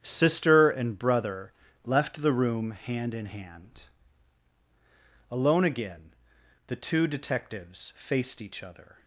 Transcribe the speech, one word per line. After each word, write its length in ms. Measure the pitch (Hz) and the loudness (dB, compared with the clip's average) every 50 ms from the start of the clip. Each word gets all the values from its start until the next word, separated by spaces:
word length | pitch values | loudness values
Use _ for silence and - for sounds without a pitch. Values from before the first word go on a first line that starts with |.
| - | -4
Sister 640 | - - - 165 165 160 - - 165 156 156 156 151 | -4 2 4 4 4 4 2 6 6 8 8 8 6
and 280 | - 131 120 120 104 | 4 0 -4 -4 -4
brother 560 | 92 120 127 123 120 107 104 95 95 95 - _ _ _ _ _ _ _ | -2 0 2 2 2 0 -4 -8 -8 -12 -14 _ _ _ _ _ _ _
left 360 | 117 127 143 147 - - 151 | 2 2 2 2 0 -8 0
the 120 | 147 151 131 | 0 2 4
room 380 | 120 127 120 117 113 113 113 | 4 2 2 2 -2 -4 -6
hand 420 | 107 98 - - 120 120 120 117 113 | -8 -10 -8 -6 -6 -4 -4 -6 -6
in 140 | 113 107 | -6 -10
hand. 640 | 98 104 101 95 87 85 85 87 120 - - - - _ _ _ _ _ _ _ _ _ _ _ _ _ _ _ _ _ _ _ _ _ _ _ _ _ _ _ _ | -10 -10 -12 -12 -12 -14 -16 -20 -20 -20 -20 -20 -20 _ _ _ _ _ _ _ _ _ _ _ _ _ _ _ _ _ _ _ _ _ _ _ _ _ _ _ _
Alone 340 | 120 127 131 143 160 175 185 | -4 0 2 4 4 4 2
again, 480 | 170 135 120 110 95 85 80 80 80 _ _ _ _ _ _ _ _ _ _ _ - | 0 0 -2 -6 -8 -10 -14 -20 -20 _ _ _ _ _ _ _ _ _ _ _ -10
the 80 | 127 | -10
two 320 | 120 - - 165 160 165 160 | -8 -4 -2 0 0 0 0
detectives 880 | 147 139 - - 139 113 - - 113 98 87 87 90 - - - - | -2 -6 -4 -4 -4 -4 -4 -8 -12 -12 -12 -14 -16 -16 -16 -16 -16
faced 460 | - - - 143 135 120 - - - | -20 -6 -2 -2 -2 0 -2 -8 -10
each 220 | 107 98 - - - | -12 -12 -12 -14 -14
other. 340 | 92 87 - - - - _ _ | -14 -18 -20 -20 -20 -20 _ _